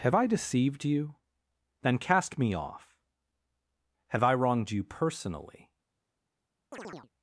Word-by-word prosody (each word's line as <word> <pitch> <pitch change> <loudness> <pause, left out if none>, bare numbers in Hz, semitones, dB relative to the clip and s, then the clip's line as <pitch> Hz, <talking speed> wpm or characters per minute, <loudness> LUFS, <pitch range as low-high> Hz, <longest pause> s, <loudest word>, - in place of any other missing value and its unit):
Have 125 - +3
I 250 - +5
deceived 140 - 0
you? 145 0 -1 0.7
Then 125 0 +2
cast 180 +6 +2
me 115 -7 +1
off! - - -10 1.1
Have 120 - 0
I 125 +1 +6
wronged 125 -4 +1
you 100 -1 -1
personally? 155 - -6
130 Hz, 110 wpm, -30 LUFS, 120-150 Hz, 1.1 s, I